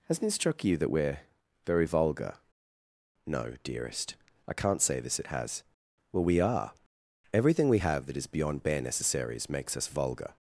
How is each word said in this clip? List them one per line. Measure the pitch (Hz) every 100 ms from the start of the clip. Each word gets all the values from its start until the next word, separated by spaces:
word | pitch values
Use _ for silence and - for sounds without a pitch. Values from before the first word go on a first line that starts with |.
| -
Hasn't | 165 220
it |
struck | 202 170 -
you | 101 80
that | 78
we're | 78 71 71 - _ _ _
very | - 85
vulgar?" | 80 82 80 71 50 - _ _ _ _ _ _ _ _ -
"No, | 69 58 60
dearest, | 65 58 60 - - - _ _ -
I |
can't | - 101 98
say | - 65
this | 60 -
it | -
has." | 65 58 - _ _ _ _ _
"Well, | 92
we | 85 87
are. | 95 107 52 - _ _ _ _ _
Everything | 104 139 165 143
we | 110
have | 87 73 65
that | 67
is | -
beyond | 78 76 71
bare | 78 76
necessaries | 62 - - 69 60 58 -
makes | 69 65 65
us | -
vulgar. | 76 65 62 - - _